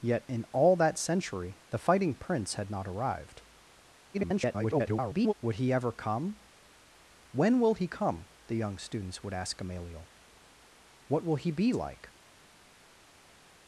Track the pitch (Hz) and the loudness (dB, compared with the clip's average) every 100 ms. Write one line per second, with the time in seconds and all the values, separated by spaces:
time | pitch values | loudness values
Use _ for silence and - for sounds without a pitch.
0 | 117 117 - 120 107 131 165 180 160 - | 2 0 0 -6 -2 4 6 6 4 2
1 | - 180 - 95 87 - - 110 - 190 | 0 0 0 -6 -6 -10 -6 -2 2 4
2 | 185 123 - 165 95 - 101 101 95 92 | 2 -2 -4 -4 -2 -4 -4 -6 -6 -4
3 | 127 85 71 - - - - - - - | -4 -4 -10 -20 -20 -20 -20 -20 -20 -20
4 | - 202 180 202 123 101 110 - 104 110 | -8 -4 0 0 0 0 0 2 2 0
5 | 120 - 220 - 117 104 127 127 120 - | 0 2 0 2 -2 0 2 2 0 -2
6 | 110 110 180 214 - - - - - - | -2 -2 -4 -8 -18 -20 -20 -20 -20 -20
7 | - - - 123 190 254 226 220 180 - | -20 -20 -8 2 4 6 4 4 -2 0
8 | 196 85 87 - - 113 107 95 - 113 | -2 -2 -10 -20 -4 -2 -2 -4 -8 -6
9 | 95 - 104 92 92 - 95 90 85 82 | -6 -8 -6 -6 -6 -6 -8 -8 -10 -12
10 | 82 - - - - - - - - - | -16 -20 -20 -20 -20 -20 -20 -20 -20 -20
11 | - 147 170 147 175 156 226 156 71 67 | -2 -2 0 0 0 0 2 2 -4 -8
12 | - - - - - - - - - - | -20 -20 -20 -20 -20 -20 -20 -20 -20 -20
13 | - - - - - - | -20 -20 -20 -20 -20 -20